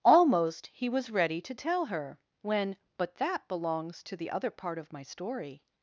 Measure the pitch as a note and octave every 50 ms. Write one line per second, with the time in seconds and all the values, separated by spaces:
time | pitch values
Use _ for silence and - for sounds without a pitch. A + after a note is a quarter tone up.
0 | _ A3+ C#4+ E4+ F4+ D4+ G#3 E3+ E3 E3 E3 - - - _ - B3+ B3 A#3 C4+
1 | B3 - A3 G3+ E3+ D#3+ D#3+ E3+ - - B3+ - - D#4 F4 F4+ E4 A#3 G3+ D#3+
2 | C#3+ C#3 D3+ _ _ _ _ _ - G#3 G#3+ G#3 G3 G3 F#3+ _ _ _ _ -
3 | F3+ E3+ _ - C4+ E4+ F#4+ - _ _ F#3+ E3+ E3+ E3 D#3+ D#3+ D#3+ E3 E3+ -
4 | - - G3 E3 E3 - - - - A3+ - - - F3+ E3 E3 D3+ _ D#3+ C#3+
5 | C#3 - - - F3+ G#3 C4+ A#3+ E3 C#3+ C3+ D3 _ _ _ _